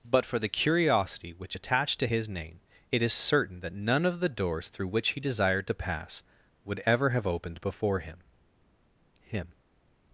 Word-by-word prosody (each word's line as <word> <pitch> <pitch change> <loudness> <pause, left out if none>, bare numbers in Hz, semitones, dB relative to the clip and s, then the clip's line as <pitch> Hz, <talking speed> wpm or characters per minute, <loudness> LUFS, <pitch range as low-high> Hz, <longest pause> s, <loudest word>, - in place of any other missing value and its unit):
But 125 +2 +3
for 120 -2 -2
the 110 -1 -2
curiosity 125 - +2
which 90 +2 -9
attached 130 +2 +1
to 135 - +2
his 115 -2 -1
name 85 -2 -9 0.3
it 125 -3 +2
is 115 -2 +4
certain 125 -12 +4
that 85 -1 -8
none 120 - +1
of 175 -1 0
the 180 - +2
doors 90 - -3
through 100 -3 -6
which 110 +4 +1
he 140 - -2
desired 100 -8 +1
to - - -1
pass - - -6 0.4
would 100 -1 -6
ever 120 +5 +5
have 125 -4 -1
opened 85 -1 -4
before 100 0 -1
him 80 +2 -14 1.0
him. - - -8
105 Hz, 180 wpm, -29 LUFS, 90-125 Hz, 1.0 s, ever